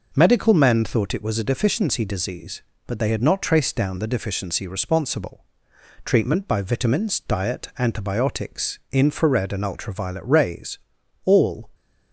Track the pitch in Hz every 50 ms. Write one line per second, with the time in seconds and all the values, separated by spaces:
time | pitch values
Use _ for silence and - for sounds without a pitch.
0 | _ _ - 135 156 190 240 220 - 226 208 160 143 127 117 113 113 - - 117
1 | 101 - - - - 110 110 113 110 117 131 - - 208 - - 120 113 - -
2 | 110 95 101 90 - - 90 85 - - - - _ _ _ _ _ - 120 107
3 | 113 107 113 104 117 147 190 190 - - 165 160 139 - - - 101 95 92 92
4 | 107 113 123 113 - 110 95 - 98 87 - - 101 87 92 95 - - 165 165
5 | 151 - - 104 92 - - - _ _ _ _ _ _ _ _ - - - -
6 | - - - 113 107 120 147 196 196 - 117 101 95 92 120 - - 113 120 170
7 | 220 208 - - _ - - 92 95 110 127 - - - _ - 127 117 - -
8 | 95 101 98 110 127 139 - - 101 - - - - - - - _ _ - 135
9 | 135 147 - - - 151 135 107 95 95 101 95 104 98 90 - - - 92 -
10 | 95 92 92 92 - 120 139 160 131 90 85 - - - - - _ _ _ _
11 | _ _ _ _ - 175 196 196 131 95 85 - 113 - - _ _ _ _ _
12 | _ _